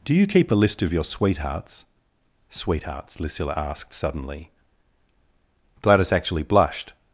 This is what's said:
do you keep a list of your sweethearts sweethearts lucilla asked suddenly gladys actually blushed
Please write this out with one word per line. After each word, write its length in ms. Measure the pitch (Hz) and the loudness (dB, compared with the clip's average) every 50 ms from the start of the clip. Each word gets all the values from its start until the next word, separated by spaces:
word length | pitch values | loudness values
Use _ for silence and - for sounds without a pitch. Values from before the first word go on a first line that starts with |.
| _ | _
do 100 | - 147 | 2 4
you 100 | 185 202 | 4 4
keep 240 | 196 - 185 170 - | 4 2 -2 0 2
a 60 | 110 | 2
list 260 | 104 104 101 - - | 2 4 2 2 -2
of 100 | - 82 | -2 0
your 120 | 85 82 76 | 0 -2 -2
sweethearts 800 | - - - 104 98 92 76 78 69 71 85 - - - - - _ _ _ _ _ _ _ _ _ _ _ _ | -4 -2 0 0 0 0 -2 -4 -6 -8 -8 -10 -14 -20 -20 -20 _ _ _ _ _ _ _ _ _ _ _ _
sweethearts 720 | _ - - - 101 85 71 - 78 69 67 - - - - | _ -10 -6 -2 -2 -2 -2 -4 -8 -10 -10 -12 -16 -10 -8
lucilla 340 | 82 76 - - 80 73 76 | -8 -6 -4 -4 -4 -4 -4
asked 340 | 78 76 73 73 - - _ | -4 -4 -6 -8 -10 -10 _
suddenly 580 | - - - 78 69 76 67 67 71 73 78 _ _ _ _ _ _ _ _ _ _ _ _ _ _ _ _ _ _ _ _ _ _ _ _ _ _ _ | -6 -4 -4 -4 -6 -6 -10 -10 -12 -14 -16 _ _ _ _ _ _ _ _ _ _ _ _ _ _ _ _ _ _ _ _ _ _ _ _ _ _ _
gladys 320 | - 107 101 95 92 - 101 | 6 6 6 6 6 4 2
actually 300 | 87 - - 90 78 76 | 0 0 -2 -4 -4 -2
blushed 500 | - 101 101 85 76 - - - - _ _ _ _ | 4 4 4 4 4 0 -10 -12 -14 _ _ _ _